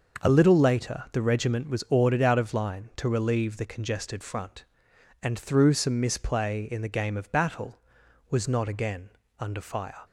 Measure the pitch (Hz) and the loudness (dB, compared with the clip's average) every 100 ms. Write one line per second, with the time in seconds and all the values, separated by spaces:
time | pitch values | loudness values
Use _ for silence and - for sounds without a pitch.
0 | _ - 131 139 170 175 135 123 - - | _ -2 4 6 8 8 6 2 -4 -12
1 | - 127 113 120 127 117 147 123 - 131 | -6 -2 0 2 0 -2 -2 -6 0 4
2 | 123 123 127 120 110 113 104 95 110 - | 4 4 4 2 0 -2 -4 -6 -14 -6
3 | 127 113 110 117 110 107 113 - 110 104 | -2 0 0 0 -2 -6 -10 -8 -6 -6
4 | - 101 - 117 92 - _ _ _ _ | -6 -12 -8 -10 -10 -16 _ _ _ _
5 | _ _ 123 117 - 139 143 143 - 120 | _ _ -6 -6 0 6 6 4 0 0
6 | 120 - - 117 104 107 107 110 110 107 | -2 -2 -2 -2 -2 -4 -6 -6 -4 -4
7 | 107 101 98 147 165 - - - _ _ | -4 -4 -2 -2 -2 -4 -12 -12 _ _
8 | _ _ _ 131 107 123 107 104 110 95 | _ _ _ -2 0 -2 -2 -4 -4 -6
9 | 95 _ _ _ 104 101 - 107 95 - | -12 _ _ _ -8 -8 -8 -8 -8 -14
10 | - | -20